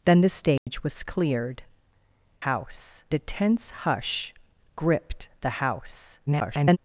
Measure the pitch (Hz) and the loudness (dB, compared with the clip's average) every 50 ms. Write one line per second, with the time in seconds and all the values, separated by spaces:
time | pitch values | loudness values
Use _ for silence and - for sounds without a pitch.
0 | _ 185 175 175 175 190 - - - 175 143 135 _ 131 - - - 143 - - | _ 6 6 8 6 6 2 2 2 2 2 2 _ -6 -10 -8 -8 -6 -6 -6
1 | - - - 190 175 151 131 117 117 123 127 - - - _ _ _ _ _ _ | -10 -6 -4 -2 0 0 0 -2 -2 -6 -8 -12 -18 -20 _ _ _ _ _ _
2 | _ _ _ _ _ _ _ _ - 139 131 104 - - - - - - - - | _ _ _ _ _ _ _ _ -4 -4 -4 -4 -4 -10 -14 -16 -16 -16 -20 -20
3 | _ _ 160 147 _ - - - 202 208 233 233 - - - - - - 131 101 | _ _ -4 -4 _ -6 -4 0 2 2 2 2 -2 -10 -14 -6 -2 -2 -2 -2
4 | - - - - - - _ - - _ _ _ _ _ _ - 151 165 160 - | -4 -6 -6 -6 -8 -10 _ -20 -20 _ _ _ _ _ _ -2 2 2 2 2
5 | _ - - - - - _ _ - 131 - - 139 131 107 80 - - - - | _ -8 -12 -12 -12 -20 _ _ -6 -6 -4 -2 -2 -2 -2 -4 -8 -14 -16 -16
6 | - - - _ _ 143 147 147 - 95 - 143 147 151 175 - | -16 -20 -20 _ _ -2 0 0 -2 -2 0 2 4 4 6 6